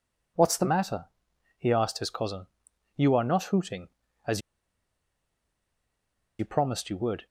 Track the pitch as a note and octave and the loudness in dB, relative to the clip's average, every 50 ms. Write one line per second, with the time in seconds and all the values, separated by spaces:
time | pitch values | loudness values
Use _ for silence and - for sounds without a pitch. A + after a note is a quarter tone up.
0 | _ _ _ _ _ _ _ - E3+ E3 - - F#3 C#3 D#3 F#3 F#3+ - - F#2 | _ _ _ _ _ _ _ 2 4 4 4 0 0 2 2 0 0 -2 -6 -8
1 | - _ _ _ _ _ _ _ _ _ _ _ - B2 A#2+ A2+ A2 G#2+ - - | -8 _ _ _ _ _ _ _ _ _ _ _ 0 2 4 4 2 0 -2 -8
2 | A2+ - - - A2+ G2+ G2 F#2 F#2 _ _ _ _ _ _ _ _ _ _ - | -8 -8 -6 -6 -6 -6 -6 -10 -12 _ _ _ _ _ _ _ _ _ _ 2
3 | C#3+ C#3 C3 A#2+ A#2 A#2+ E3 F#3 - - - F#3+ - - - F#2 F2 - _ _ | 4 4 4 4 2 2 0 -2 0 0 0 0 0 -2 -10 -12 -12 -16 _ _
4 | _ _ _ _ _ - A2+ G2+ - _ _ _ _ _ _ _ _ _ _ _ | _ _ _ _ _ -4 -4 -4 -4 _ _ _ _ _ _ _ _ _ _ _
5 | _ _ _ _ _ _ _ _ _ _ _ _ _ _ _ _ _ _ _ _ | _ _ _ _ _ _ _ _ _ _ _ _ _ _ _ _ _ _ _ _
6 | _ _ _ _ _ _ _ - G#2+ - - D3 C#3+ C3+ A#2 - - - G#2 F#2 | _ _ _ _ _ _ _ -6 -6 0 2 0 2 2 -2 -6 -4 -6 -6 -2
7 | A#2 A#2+ G2+ F2+ - _ | -2 -2 -2 -4 -6 _